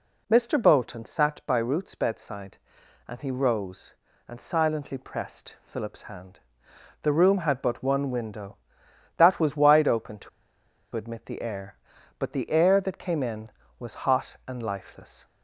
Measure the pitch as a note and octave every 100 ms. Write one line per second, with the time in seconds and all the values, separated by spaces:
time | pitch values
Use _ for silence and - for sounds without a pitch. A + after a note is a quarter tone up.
0 | _ _ _ A3+ - C#4+ G3 C#3+ A#2 A#2+
1 | A2+ - D3+ - - B2 A#2 D#3 G3 -
2 | B2 - - G2+ G2 - _ _ - _
3 | - A#2+ C#3 B2+ C3+ A2 G2 F#2 - _
4 | _ _ - A#2+ - E3 D#3 D#3 C#3+ C3+
5 | - A#2+ G2 - - - - C3 G#2+ -
6 | - F#2+ F#2+ - _ _ _ - - _
7 | D3+ D3 F#3 G3+ D#3+ C3 B2+ A#2 C3 C#3
8 | C#3 B2 A2+ G#2+ G2+ - _ _ _ _
9 | _ - E3+ - D#3 C#3+ D3 D#3 C#3+ A#2
10 | - G#2 - _ _ _ _ _ _ A#2
11 | A2+ A2+ - - A#2 G2 G2 _ _ -
12 | - _ C3+ C3+ - D#3 F3+ G3 F#3+ -
13 | - D#3+ B2 A2 A2 _ _ _ A2+ -
14 | - C3 - - - B2+ A2+ G2 - -
15 | G#2 - - _